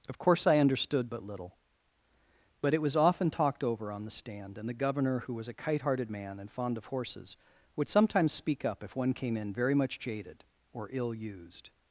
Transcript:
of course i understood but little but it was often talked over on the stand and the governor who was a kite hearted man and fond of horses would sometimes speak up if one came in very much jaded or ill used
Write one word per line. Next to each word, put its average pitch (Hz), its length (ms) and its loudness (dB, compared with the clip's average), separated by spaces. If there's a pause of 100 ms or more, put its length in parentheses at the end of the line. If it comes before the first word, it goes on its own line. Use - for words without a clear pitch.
of - 80 -10
course - 300 4
i 156 100 8
understood 135 520 2
but 117 140 -8
little 95 340 -10 (1040)
but 143 120 4
it 156 80 2
was 147 140 0
often 147 340 6
talked 143 340 0
over 110 280 -2
on 104 140 -8
the 107 60 -8
stand 101 460 -10
and 110 100 -6
the 123 60 -4
governor 135 460 0
who 120 140 -6
was 113 140 -6
a 120 60 -8
kite 151 280 -2
hearted 127 320 0
man 101 300 -6
and 98 120 -12
fond 123 260 -2
of 107 100 -10
horses 120 500 -8 (380)
would 147 140 -2
sometimes 208 440 4
speak - 320 -2
up 107 180 -4
if 98 120 -12
one 127 180 0
came 120 240 -2
in 104 160 -6
very 123 220 2
much 139 240 0
jaded 107 440 -10 (300)
or 107 180 -8
ill 123 220 -4
used 101 560 -10 (220)